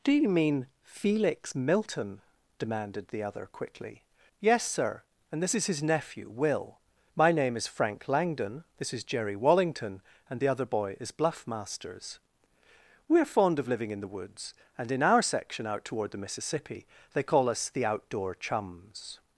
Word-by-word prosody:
"Do 280 - +4
you 290 -4 +5
mean 155 -7 +3 0.2
Felix 210 0 0
Milton?" 130 - 0 0.4
demanded 105 -4 -5
the 110 - -6
other 100 -1 -7
quickly. - - -11 0.4
"Yes, 235 +3 +5
sir, - - -1 0.3
and 155 +2 -3
this 185 - +3
is 225 - +2
his 170 -7 -1
nephew, 155 -1 -1
Will. 140 +8 -1 0.4
My 160 +2 +8
name 135 -7 +2
is 110 - -2
Frank 105 +5 -2
Langdon; 145 - -1
this 135 -1 -4
is 115 - -6
Jerry 105 -3 -3
Wallington, 120 - +3 0.3
and 130 -3 -7
the 140 - +3
other 135 -1 +1
boy 100 -4 -2
is - - -7
Bluff 165 +2 -1
Masters. - - -8 0.9
We 330 +2 +7
are 315 - +4
fond 195 - +4
of 140 - -2
living 115 -3 -2
in 105 - -6
the 100 - -8
woods, 100 - -10 0.2
and 125 0 -6
in 135 +2 +1
our 235 +8 +8
section 120 - -1
out 105 -1 -4
toward 110 -3 -5
the 100 -2 -8
Mississippi 100 - -6 0.3
they - - +1
call - - +4
us - - -1
the - - -2
Outdoor 95 -2 -3
Chums." 95 -1 -7
130 Hz, 170 wpm, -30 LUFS, 105-170 Hz, 0.9 s, My